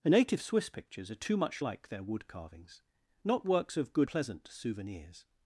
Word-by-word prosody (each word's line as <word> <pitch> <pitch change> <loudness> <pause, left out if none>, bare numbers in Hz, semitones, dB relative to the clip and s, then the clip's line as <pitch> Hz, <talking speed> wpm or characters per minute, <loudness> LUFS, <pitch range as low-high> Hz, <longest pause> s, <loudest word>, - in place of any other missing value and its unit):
The - - +3
native 245 +3 +7
Swiss 220 -1 +2
pictures 95 +2 -11
are 110 - -10
too 215 - +2
much 195 - 0
like 125 -9 -5
their 100 -3 -8
wood 110 +2 -6
carvings, 85 -1 -15 0.4
not 235 0 +2
works 185 -2 +3
of 150 -7 -1
good 145 -2 +5
pleasant 145 -10 -4
souvenirs. 100 -7 -8
110 Hz, 185 wpm, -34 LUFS, -, 0.4 s, native